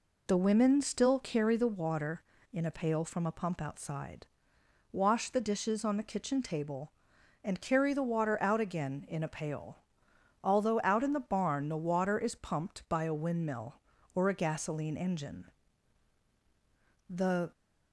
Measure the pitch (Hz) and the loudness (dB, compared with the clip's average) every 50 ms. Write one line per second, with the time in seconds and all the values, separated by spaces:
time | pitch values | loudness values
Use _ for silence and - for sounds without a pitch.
0 | _ _ _ _ _ - 190 180 185 196 208 220 247 262 269 285 269 - - - | _ _ _ _ _ 0 2 4 4 6 6 8 8 6 6 4 2 0 2 4
1 | 247 254 269 254 - - - 226 214 220 233 214 240 240 208 190 160 160 160 156 | 6 6 6 2 -2 -2 0 2 2 2 2 2 2 0 0 -2 -2 -2 -2 -2
2 | 147 151 165 - _ _ _ _ _ _ - 160 165 160 - - - 160 160 156 | -2 -4 -6 -8 _ _ _ _ _ _ -6 -4 -4 -4 -4 -2 -2 0 0 0
3 | 165 - - 180 170 160 - - - 170 180 - 151 147 - - - - 143 139 | -2 -2 -4 -2 -2 -2 -4 -4 -4 -4 -4 -4 -6 -8 -8 -10 -10 -10 -8 -8
4 | 143 - - - - _ _ _ _ _ _ _ _ _ _ _ _ _ - 185 | -10 -12 -14 -18 -20 _ _ _ _ _ _ _ _ _ _ _ _ _ -2 2
5 | 190 202 226 220 - - - 254 214 208 208 - - 226 220 208 - 214 202 208 | 4 4 4 4 0 -2 -2 -2 0 0 -2 -2 -2 -2 -2 -2 -2 -2 -2 -2
6 | 214 - - 202 - - 269 269 247 - 170 147 147 147 143 131 147 - _ _ | -4 -6 -8 -8 -4 -2 -2 -2 -2 -2 -4 -4 -4 -4 -8 -10 -10 -12 _ _
7 | _ _ _ _ _ _ _ _ - 226 185 - - - 262 262 277 285 277 285 | _ _ _ _ _ _ _ _ -6 -6 -6 -6 -2 2 2 4 4 2 0 0
8 | 269 240 233 220 220 214 214 - - 196 214 226 226 185 175 165 143 135 135 139 | 0 0 0 0 2 2 2 2 2 2 2 2 0 -2 -2 -4 -4 -2 -4 -6
9 | - - 170 156 160 151 - - 156 151 143 - 82 98 151 - _ _ _ _ | -8 -6 -4 -4 -4 -4 -4 -6 -6 -4 -4 -6 -8 -12 -16 -18 _ _ _ _
10 | _ _ _ _ _ _ _ _ - 190 196 214 202 220 226 - - 185 196 233 | _ _ _ _ _ _ _ _ 2 4 4 4 4 4 2 2 4 4 4 4
11 | 269 285 294 294 247 _ 196 190 185 165 143 143 143 151 160 156 160 170 170 175 | 2 0 0 -2 -2 _ 0 0 2 2 0 0 -2 -2 -4 -2 0 0 2 2
12 | 185 196 208 - - 233 - - - - 175 151 165 - _ - - _ 175 160 | 2 2 0 0 -2 -4 -6 -8 -8 -4 -4 -4 -4 -6 _ -16 -6 _ -2 -2
13 | 160 160 156 151 156 170 170 170 165 156 131 117 110 139 - _ _ _ _ _ | 0 -2 -2 -2 -2 -2 -2 -2 -2 -2 -4 -6 -8 -10 -14 _ _ _ _ _
14 | _ _ _ 180 185 196 190 - 180 156 156 151 - - 156 160 156 156 160 - | _ _ _ 2 2 2 2 2 0 0 0 -2 -4 -6 -4 -4 -4 -4 -4 -2
15 | 175 185 180 160 139 120 78 87 92 - _ _ _ _ _ _ _ _ _ _ | -2 -2 -2 -4 -6 -8 -10 -12 -14 -18 _ _ _ _ _ _ _ _ _ _
16 | _ _ _ _ _ _ _ _ _ _ _ _ _ _ _ _ _ _ _ _ | _ _ _ _ _ _ _ _ _ _ _ _ _ _ _ _ _ _ _ _
17 | _ - 185 175 185 185 180 175 175 - _ _ _ _ _ _ _ _ | _ -10 -2 0 2 2 2 2 0 -2 _ _ _ _ _ _ _ _